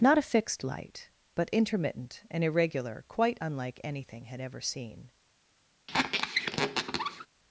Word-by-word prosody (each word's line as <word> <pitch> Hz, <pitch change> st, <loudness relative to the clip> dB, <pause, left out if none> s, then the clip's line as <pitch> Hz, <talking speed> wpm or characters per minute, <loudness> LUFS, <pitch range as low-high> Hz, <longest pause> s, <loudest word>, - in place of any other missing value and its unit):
Not 285 Hz, +4 st, +10 dB
a 300 Hz, -, +6 dB
fixed 225 Hz, -4 st, +2 dB
light, -, -, -7 dB, 0.2 s
but 170 Hz, 0 st, +2 dB
intermittent 205 Hz, -, +1 dB
and 165 Hz, 0 st, 0 dB
irregular 155 Hz, -8 st, +1 dB
quite 230 Hz, +1 st, +2 dB
unlike 130 Hz, -6 st, -4 dB
anything 135 Hz, -5 st, -7 dB
had 125 Hz, +1 st, -11 dB
ever 130 Hz, 0 st, -8 dB
seen." 125 Hz, 0 st, -5 dB
150 Hz, 110 wpm, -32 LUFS, 125-210 Hz, 0.2 s, Not